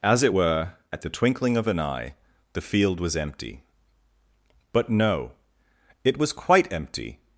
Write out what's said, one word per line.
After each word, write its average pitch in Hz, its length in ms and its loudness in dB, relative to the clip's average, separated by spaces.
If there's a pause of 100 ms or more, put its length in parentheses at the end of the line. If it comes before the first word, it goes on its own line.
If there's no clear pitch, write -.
As 117 200 2
it 117 100 2
were 85 420 2 (200)
at - 80 -12
the - 80 -8
twinkling 123 480 0
of 110 100 -2
an 95 120 -2
eye, 67 360 -6 (380)
the 90 80 -4
field 98 400 0
was 82 160 -2
empty. 71 440 -8 (1120)
"But 120 160 2
no! 107 440 2 (720)
It 135 120 2
was 147 160 0
quite - 400 2
empty! 65 460 -10 (180)